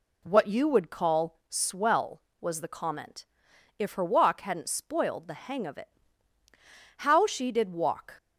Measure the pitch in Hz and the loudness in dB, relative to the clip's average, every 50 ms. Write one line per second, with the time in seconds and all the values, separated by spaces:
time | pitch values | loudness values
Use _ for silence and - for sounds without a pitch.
0 | _ _ _ _ _ 165 180 214 - 208 196 240 285 311 277 214 165 - - - | _ _ _ _ _ 4 6 6 6 6 0 0 2 4 4 2 2 0 -6 -2
1 | 180 165 160 160 165 165 _ _ _ _ - - - - - 180 208 233 202 143 | 0 2 2 2 0 -2 _ _ _ _ -4 -4 -4 -4 -2 -2 0 2 2 2
2 | 127 - - - _ _ _ _ - 175 165 156 156 156 - - 175 165 151 147 | 0 -2 -10 -18 _ _ _ _ -6 -6 -6 -6 -8 -12 -10 -6 -6 -6 -6 -6
3 | - - - - - _ _ _ _ _ _ - _ _ _ _ 214 190 - - | -12 -14 -18 -20 -20 _ _ _ _ _ _ -20 _ _ _ _ -6 -6 -2 -4
4 | 180 170 - 320 302 185 170 - - 202 180 170 127 - - - _ _ 294 339 | -2 2 4 4 4 4 2 -2 -6 -6 -6 -6 -6 -6 -8 -8 _ _ -2 -2
5 | 262 165 101 - 160 175 151 - - - 269 277 202 151 127 - - _ _ _ | -2 -2 -2 -6 -10 -12 -14 -14 -10 -8 -6 -6 -6 -6 -8 -12 -16 _ _ _
6 | _ _ _ _ _ _ _ _ _ _ _ _ _ - - - - - _ - | _ _ _ _ _ _ _ _ _ _ _ _ _ -20 -20 -20 -20 -20 _ -6
7 | - 277 302 339 415 403 - - 262 254 208 226 220 185 175 170 165 143 - - | 2 4 6 6 6 4 0 -2 -4 -2 0 0 -2 0 -2 0 0 0 0 -2
8 | _ - - - _ _ _ | _ -20 -20 -20 _ _ _